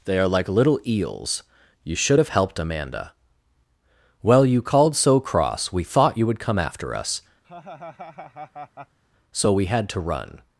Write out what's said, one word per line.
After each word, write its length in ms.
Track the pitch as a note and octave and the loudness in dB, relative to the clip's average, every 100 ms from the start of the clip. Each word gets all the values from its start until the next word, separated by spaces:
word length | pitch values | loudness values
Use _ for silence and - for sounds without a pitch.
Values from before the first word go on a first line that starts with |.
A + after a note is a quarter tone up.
"They 120 | - F#2+ | 0 0
are 100 | F#2+ | 2
like 220 | F#2 F#2 | 2 2
little 300 | G2 C#3 C#3 | 2 4 2
eels. 580 | A#2 A2 D2+ G1+ - - _ _ _ _ | 0 -2 -2 -6 -8 -8 _ _ _ _
You 120 | C#2+ | -8
should 240 | E2 - C#3 | -4 2 2
have 120 | - | 4
helped 300 | G2+ F#2+ - | 0 0 -2
Amanda." 540 | D#2+ D#2+ C#2 A1 - _ _ _ _ _ _ _ _ _ _ _ | -6 -6 -8 -10 -12 _ _ _ _ _ _ _ _ _ _ _
"Well, 220 | G2 B2+ | 4 6
you 180 | C3+ B2 | 6 2
called 320 | A#2 C#3+ D#3 | 2 4 4
so 240 | C#3 C#3+ C3+ | 4 4 4
cross 540 | C3+ F2 C2+ G#1 - | 2 0 0 -4 -4
we 100 | F#2 | -4
thought 360 | E2+ C3+ C#3+ A2+ | 0 2 2 2
you 100 | A2+ | -2
would 120 | A2+ | -2
come 200 | - G2+ | -2 -2
after 360 | E2 - B1+ | -2 -6 -8
us, 280 | G#1+ - - _ _ _ F3 F3 D#3 E3 D3+ E3+ D#3+ D3+ D3 D3 D3 C#3+ - C3+ _ _ _ _ | -6 -6 -10 _ _ _ -20 -18 -18 -18 -18 -20 -18 -20 -20 -20 -18 -20 -20 -20 _ _ _ _
so 220 | - G#2 | -2 0
we 140 | G2 F#2 | 0 0
had 220 | A2+ G#2 | -2 -4
to 100 | G2 | -6
run." 400 | E2+ D2 G1+ - _ | -6 -6 -8 -18 _